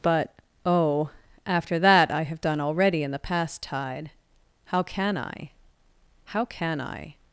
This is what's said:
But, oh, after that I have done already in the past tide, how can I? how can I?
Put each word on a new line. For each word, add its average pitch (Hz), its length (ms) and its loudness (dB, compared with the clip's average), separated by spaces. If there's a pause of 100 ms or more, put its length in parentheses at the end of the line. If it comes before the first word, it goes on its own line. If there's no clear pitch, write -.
But, 165 320 0 (320)
oh, 156 440 2 (360)
after 175 340 -2
that 185 320 6
I 156 120 -2
have 156 180 -8
done 156 200 0
already 160 420 2
in 139 80 -4
the 139 80 -6
past 170 420 -4
tide, 135 500 -8 (540)
how 208 180 0
can 196 340 -2
I? 123 340 -10 (760)
how 220 160 -2
can 165 340 -4
I? 127 360 -10 (180)